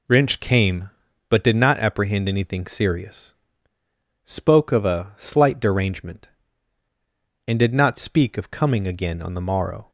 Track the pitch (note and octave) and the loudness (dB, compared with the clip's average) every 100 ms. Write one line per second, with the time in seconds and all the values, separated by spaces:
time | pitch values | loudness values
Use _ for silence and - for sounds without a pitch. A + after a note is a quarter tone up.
0 | - B2 C#3 - - B2 G2+ F2+ F#2+ _ | 4 2 2 -4 0 2 2 -2 -8 _
1 | _ _ _ G#2+ A#2+ A2+ C3 C#3 G#2+ - | _ _ _ 2 2 2 2 2 -2 -2
2 | G2+ G2+ G2 G2 F#2+ F#2 F2 - G2+ F2 | -2 0 -2 -2 -4 -8 -8 -2 -2 -2
3 | F2+ - - _ _ _ _ _ _ _ | -8 -18 -20 _ _ _ _ _ _ _
4 | _ _ _ - - D#3 - A#2 G2+ F2 | _ _ _ -4 4 4 4 0 0 -2
5 | G2 - - D3+ C#3+ C3+ A2 G2 F#2+ F#2 | -6 -16 -4 2 2 2 0 0 -2 -4
6 | F2 - - _ _ _ _ _ _ _ | -12 -16 -20 _ _ _ _ _ _ _
7 | _ _ _ _ - A#2 A#2 C3 C#3+ - | _ _ _ _ -6 0 0 2 0 0
8 | - D#3+ C3 - - - D3 A#2 F#2+ F2+ | -2 0 0 -2 -12 -2 0 0 -2 -4
9 | F2+ E2+ F2+ F2+ F2+ F#2+ F#2 G2+ - | -4 -4 -6 -6 -2 -2 -2 -8 -14